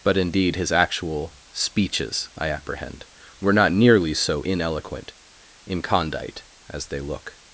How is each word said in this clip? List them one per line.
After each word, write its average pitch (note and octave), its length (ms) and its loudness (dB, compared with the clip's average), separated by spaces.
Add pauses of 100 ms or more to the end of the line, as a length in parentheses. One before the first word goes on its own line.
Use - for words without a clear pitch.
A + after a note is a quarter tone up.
But F#2+ 140 2
indeed F2+ 380 2
his F2 160 -2
actual D#2+ 640 0 (180)
Speeches, - 880 -2
I D#2+ 120 -4
apprehend, - 560 -8 (360)
were G2 120 2
not G2 180 4
nearly G2 420 6
so D2+ 300 -2
ineloquent, E2 720 -4 (520)
incondite, E2 800 -2 (260)
as - 180 -8
they C#2+ 120 -8
look. C#2+ 380 -10 (160)